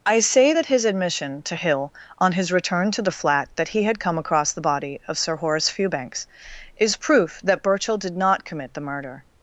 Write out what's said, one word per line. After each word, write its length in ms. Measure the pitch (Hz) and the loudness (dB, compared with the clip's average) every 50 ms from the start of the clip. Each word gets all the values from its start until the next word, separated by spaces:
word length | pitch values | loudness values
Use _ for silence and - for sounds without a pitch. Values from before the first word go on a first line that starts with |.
| _ | _
I 160 | - 220 226 | 2 2 4
say 340 | 220 - - 262 262 294 | 2 4 6 6 6 6
that 200 | 320 330 311 - | 4 2 2 2
his 140 | 269 247 220 | 0 2 2
admission 560 | 220 196 190 185 175 - - 156 139 135 143 | 2 0 0 -2 -2 -2 -4 -6 -8 -10 -10
to 140 | 147 - 175 | -8 -8 -8
Hill 360 | 160 170 170 147 135 139 143 _ - - - - _ | -4 0 0 0 0 -2 -8 _ -20 -20 -20 -2 _
on 120 | 185 185 | 0 2
his 220 | 170 185 185 170 180 | 2 0 0 2 2
return 360 | 180 - - 185 175 185 214 | 0 0 2 0 0 0 0
to 100 | 202 - | 0 0
the 100 | 208 185 | -2 -2
flat 380 | - - - 156 143 143 135 - - | -4 0 0 2 2 2 0 -2 -4
that 120 | - 165 | -4 -4
he 160 | - - 220 202 | 0 0 0 0
had 160 | 214 226 214 | 0 0 0
come 180 | - 180 170 | -2 -2 -2
across 360 | 160 156 - 170 151 151 - - | -2 -2 0 0 2 2 0 -4
the 100 | 180 160 | -2 0
body 340 | 156 143 143 151 139 139 - _ | 0 0 0 -4 -8 -10 -12 _
of 100 | - 160 | -8 -6
Sir 180 | - - - 160 | -4 -2 -4 -4
Horace 320 | 147 170 160 151 156 - | -2 -2 -2 0 0 0
Fewbanks, 580 | - - - 196 190 170 139 127 117 - - - _ - - - - - - - - - | -2 -2 -2 -2 -2 -2 -4 -8 -8 -10 -12 -12 _ -18 -20 -18 -18 -18 -18 -18 -20 -2
is 180 | - 220 220 208 | 0 0 0 0
proof 460 | - - - 311 247 175 156 - - | -4 2 4 4 4 4 2 -4 -4
that 200 | - 185 196 - | 0 0 0 2
Birchill 340 | - 196 196 196 - - 220 | 2 0 0 0 0 -2 -2
did 200 | 208 196 185 170 | -2 -2 -6 -4
not 280 | 180 190 190 190 - - | 0 2 2 2 2 0
commit 300 | - 175 156 135 123 _ | -8 -8 -8 -10 -8 _
the 120 | 151 147 | -10 -8
murder. 380 | 139 139 143 139 131 127 147 _ _ _ _ | -6 -8 -8 -8 -12 -14 -16 _ _ _ _